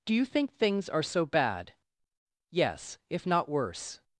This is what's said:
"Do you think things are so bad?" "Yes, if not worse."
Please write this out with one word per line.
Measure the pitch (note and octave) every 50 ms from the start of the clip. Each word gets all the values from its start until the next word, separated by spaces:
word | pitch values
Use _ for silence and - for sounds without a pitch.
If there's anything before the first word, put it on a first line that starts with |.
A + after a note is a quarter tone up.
| _
"Do | - A3
you | A3+ C4
think | - - D4 C#4+ C4 _
things | _ A3+ G#3 G3 G3+ F#3 -
are | - D#3 D3+
so | - - F3+ E3
bad?" | C#3+ - D#3+ C3 A#2 G2 F2 F2+ - - _ _ _ _ _ _ _ _ _ _ _ _ _ _ _
"Yes, | - F3 D3+ A2+ D#2 - - - - _ _ _
if | - F3 -
not | F3+ F3 F3 D3
worse." | - D3 C#3+ B2 F#2 E2 - - - - - _ _ _ _